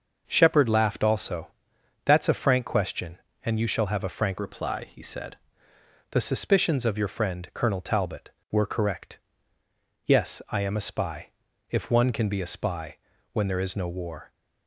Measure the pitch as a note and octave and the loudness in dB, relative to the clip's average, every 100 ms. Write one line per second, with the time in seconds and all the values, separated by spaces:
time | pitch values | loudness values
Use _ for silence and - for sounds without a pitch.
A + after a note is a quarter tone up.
0 | _ _ _ - E3 D#3 A#2+ A2 A2 - | _ _ _ 4 6 6 4 2 2 2
1 | A2 A2 - E2+ E2 _ _ _ _ _ | 0 2 0 -4 -8 _ _ _ _ _
2 | - D3 - C#3 - B2+ B2 G#2+ F#2 - | 2 4 4 0 2 2 2 -2 -2 -6
3 | E2+ F2+ _ _ A#2 A2+ A2+ - G2+ G2+ | -10 -12 _ _ -4 0 0 0 0 -2
4 | F#2+ - G2 F#2+ G2+ - - G#2+ - - | -4 -2 -2 -2 -8 -6 -6 -6 -8 -12
5 | - - - - _ _ _ _ _ _ | -8 -8 -10 -14 _ _ _ _ _ _
6 | _ B2+ - G#2 - F#3+ - C#3+ A#2 G#2 | _ 0 2 0 2 2 4 2 0 0
7 | G2+ - G#2 F2+ F2 - A#2 F#2+ - G#2+ | -4 -2 -2 -2 -10 -2 -2 -2 0 0
8 | F2+ D#2 - _ _ G#2+ G#2 - G#2 F2+ | 0 -6 -14 _ _ 0 0 0 -2 -2
9 | - - _ _ _ _ _ _ _ _ | -12 -20 _ _ _ _ _ _ _ _
10 | - C3 - - - G#2 G2+ G#2 - - | 2 2 2 -4 -2 -4 -2 -2 -2 -2
11 | F2 D#2 - _ _ _ _ A#2 - A#2 | -4 -6 -14 _ _ _ _ -4 2 2
12 | B2+ A2+ G#2+ G2 F2+ - G2+ E2+ D#2 - | 2 0 -2 0 -2 -2 -4 -4 -10 -16
13 | _ _ _ A2 G2 F#2 F#2 G2+ F2 F2+ | _ _ _ -2 0 0 -2 -2 -4 -6
14 | F2 D#2 - _ _ _ | -8 -10 -14 _ _ _